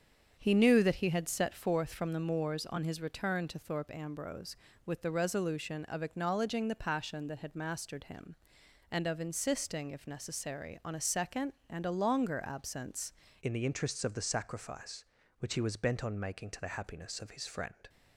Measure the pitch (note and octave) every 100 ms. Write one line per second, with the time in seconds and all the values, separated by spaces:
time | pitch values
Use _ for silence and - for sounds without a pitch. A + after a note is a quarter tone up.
0 | _ _ - - G#3 G3+ A#3 A#3 F#3+ E3+
1 | F#3+ E3+ E3 - F3 - - E3 D#3+ -
2 | E3 D#3+ E3 E3 D3+ D#3 - F3 D#3+ D#3+
3 | D#3+ - G3 F3+ E3 F3 - D3+ D3+ D#3+
4 | D3+ D3 - D#2+ - - - - - E3
5 | E3+ E3 F3+ G3+ F3 D#3 - D#3 D3+ D#3+
6 | D#3+ F3 F3 G3 A3 A#3 A3 A3 - D#3
7 | - D3+ D3 D3+ D3+ D#3 D#3+ E3 - C#3+
8 | - - - E3 _ - - - - E3+
9 | E3 D#3+ E3 E3 - - - D#3+ C#3+ D3
10 | - D3 - D#3+ D3+ C#3 D#2+ - E3 D#3+
11 | - F3+ F3+ - - - - E3+ F3 F3+
12 | G#3 C4+ A#3 C#3+ - C#3 - C3+ B2 -
13 | - - - - C3+ A#2 B2+ - D3 -
14 | A#2+ G#2+ - A2+ - A2+ - - - -
15 | - _ _ _ B2 - A2+ G2+ B2 B2
16 | A#2 G#2 G2 F#2+ G2+ - F#2 - G2 D#2+
17 | E2 - G#2+ - - - - - - _
18 | -